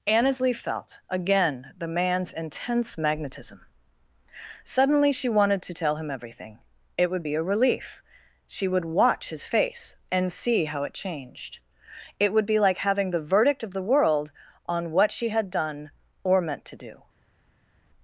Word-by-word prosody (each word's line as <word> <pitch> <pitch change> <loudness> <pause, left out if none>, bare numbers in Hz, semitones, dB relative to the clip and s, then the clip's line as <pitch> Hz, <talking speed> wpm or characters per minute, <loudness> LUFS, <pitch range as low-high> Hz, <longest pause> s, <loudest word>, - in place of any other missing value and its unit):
Annesley 255 +4 +3
felt 240 - -6
again 180 -8 0
the 170 -2 -6
man's 180 +2 0
intense 230 +10 -1
magnetism. 150 -3 -3 1.0
Suddenly 285 +2 +4
she 255 -2 +1
wanted 200 -3 +3
to 175 - -3
tell 150 -3 0
him 155 -1 -7
everything. 115 -4 -10 0.4
It 180 0 +2
would 185 -2 -3
be 150 -2 -4
a 160 - 0
relief. 210 +8 0 0.5
She 190 - 0
would 185 -2 0
watch 175 +10 +2
his - - -1
face - - +1
and 185 0 0
see 230 +1 +4
how 150 -2 -4
it - - -8
changed. 145 -10 -8 0.6
It 205 -1 +3
would 220 0 +2
be 215 +1 +2
like 190 -3 +4
having 200 -1 0
the 170 -2 -1
verdict 215 - +3
of 195 - -12
the 190 -1 -4
world 155 - +2 0.4
on 170 -1 -3
what 205 +4 +4
she 235 - 0
had 220 -4 -2
done 155 -4 -4 0.3
or 185 0 +4
meant 155 -4 -5
to - - -7
do. - - -16
185 Hz, 160 wpm, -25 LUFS, 160-215 Hz, 1.0 s, Suddenly